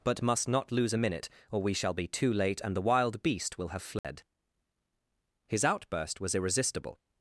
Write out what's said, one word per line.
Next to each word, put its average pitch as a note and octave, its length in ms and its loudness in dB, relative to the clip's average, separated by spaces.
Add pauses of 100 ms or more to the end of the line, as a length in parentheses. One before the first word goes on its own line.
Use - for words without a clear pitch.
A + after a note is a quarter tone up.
But - 180 0
must A#2+ 260 2
not B2+ 240 0
lose A#2+ 220 2
a A2+ 40 2
minute, G#2+ 360 0 (220)
or G#2 100 0
we G2+ 120 2
shall F#2 200 0
be F2 140 -2
too B2+ 240 2
late G2 300 2
and G2 140 -2
the F#2 60 2
wild A#2 420 2
beast A#2 360 -2
will F2 100 -4
have F#2+ 140 -6
fled." - 400 -8 (1200)
His A2 180 0
outburst F#2 560 -2
was F#2+ 140 -2
irresistible. F#2 640 -2 (220)